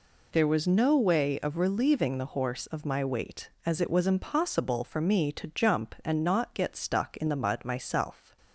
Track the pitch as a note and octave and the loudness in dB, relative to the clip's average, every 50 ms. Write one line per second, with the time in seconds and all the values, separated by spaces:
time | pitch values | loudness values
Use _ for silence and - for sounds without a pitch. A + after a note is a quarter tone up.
0 | _ _ _ _ - _ - E3 D#3 D3+ D#3 D#3 D#3 F3+ F3+ G3+ A#3+ C#4 D4+ C#4+ | _ _ _ _ -20 _ 2 2 2 4 2 2 2 2 2 4 4 4 4 4
1 | A3+ F#3 E3+ D#3 C#3 C#3+ C#3 - - D3 D3 E3 F3+ F#3+ G3 G#3 B3+ C#4+ D4+ A#3+ | 4 4 4 4 2 2 0 -2 -2 -4 -2 0 -2 0 0 0 2 2 2 2
2 | D#3+ B2+ C3+ C3 C3 C#3+ - C#3+ C3 B2 B2 - - - - D3+ - D3 C3+ C#3+ | 2 0 0 -2 -6 -4 -2 -2 -2 -2 -2 -4 -8 -8 -8 -6 -4 -2 -2 0
3 | C#3 C3+ B2+ A2+ - - - - - - _ _ _ E3+ E3 D#3+ F3+ - - F3+ | 0 -2 -2 -4 -4 -6 -10 -16 -16 -18 _ _ _ -4 0 0 0 2 2 2
4 | E3+ F#3+ F#3+ F#3+ - - - D4+ F4 - - - B2+ - B2 A#2 B2 - - D3+ | 2 2 0 0 -2 -2 0 0 0 0 0 -2 0 0 -2 -2 -4 -4 -4 -2
5 | D#3 F#3 G#3+ F#3+ D#3 C#3+ - - - D#3 - - A3+ A3 E3+ A2 A2 - - - | 0 2 2 2 2 0 -2 -6 -10 -10 -4 0 2 2 2 2 -2 -8 -12 -8
6 | - - D#3 D#3 D#3 F3 F#3 A3 B3 - _ - - - - - - - C3 A2 | -4 -2 0 0 2 2 0 0 -2 -4 _ -4 -4 -4 -4 -10 -6 -2 -2 -2
7 | - - - - D#3 D#3 D3+ C#3 A2+ G2+ A2 B2 - B2 B2 B2+ - - - D3 | -2 -2 -6 -4 -2 -2 -2 0 0 -2 -2 -2 -4 -6 -6 -6 -4 -2 -2 -2
8 | G2 - - - _ - - _ - _ | -2 -2 -6 -18 _ -20 -20 _ -20 _